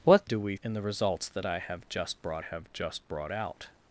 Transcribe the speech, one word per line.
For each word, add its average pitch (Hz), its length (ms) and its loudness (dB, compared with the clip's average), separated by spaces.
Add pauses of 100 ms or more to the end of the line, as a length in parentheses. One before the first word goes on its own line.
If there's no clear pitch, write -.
What 196 260 8
do 113 140 0
we 101 240 -2
in 113 100 -4
the 107 80 -2
results 101 460 0
that - 180 -6
I 87 140 -2
have 87 300 -10
just - 320 -6
brought 80 240 -6
have 82 320 -10
just - 340 -6
brought 78 260 -6
out? 107 340 -6 (240)